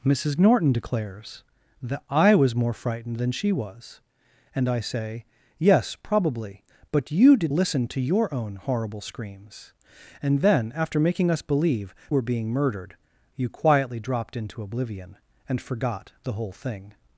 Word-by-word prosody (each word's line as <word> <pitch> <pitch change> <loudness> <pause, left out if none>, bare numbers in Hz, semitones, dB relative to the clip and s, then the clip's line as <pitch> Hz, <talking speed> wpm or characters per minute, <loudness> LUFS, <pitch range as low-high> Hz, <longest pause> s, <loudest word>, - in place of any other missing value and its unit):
Missus 140 +1 +1
Norton 185 - +6
declares 110 -4 -6 0.4
that 135 +3 -6
I 165 +9 +7
was 135 - +4
more 120 0 0
frightened 115 0 -6
than 125 +1 -1
she 205 +11 -1
was, 115 - -7 0.5
and 130 -2 +1
I 125 -1 0
say, 110 0 -6 0.3
"Yes, 175 - +4
probably, 120 - -2 0.3
but 150 -1 0
you 260 - +9
did 160 - -2
listen 145 -4 +1
to 135 - -5
your 185 - +1
own 110 -6 -5
horrible 110 -1 -4
screams, 100 -1 -12 0.5
and 140 0 +2
then, 140 - +3
after 160 -1 -1
making 175 +2 +2
us 165 -2 0
believe 140 - 0
were 140 -4 +1
being 115 -2 -3
murdered, 120 -7 -2 0.4
you 125 -3 -3
quietly 135 -7 +2
dropped 120 -1 -4
into 110 -1 -8
oblivion 100 -4 -7 0.3
and 125 -2 -2
forgot 120 -5 -5
the 125 - -5
whole 105 -2 -6
thing." 105 -3 -9
125 Hz, 155 wpm, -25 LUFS, 110-150 Hz, 0.5 s, you